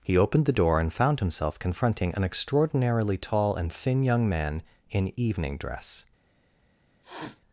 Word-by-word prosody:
He 95 - +2
opened 150 +11 +4
the 140 - +3
door 80 -8 +4
and 80 0 -1
found 145 - +2
himself 80 -5 -1
confronting 90 0 -1
an 100 - -1
extraordinarily 120 - +1
tall 105 0 0
and 85 -2 -4
thin 130 +6 0
young 120 -3 +3
man 80 -4 -2 0.3
in 95 -1 -2
evening 90 - -2
dress. - - -5
100 Hz, 145 wpm, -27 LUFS, 85-125 Hz, 0.3 s, opened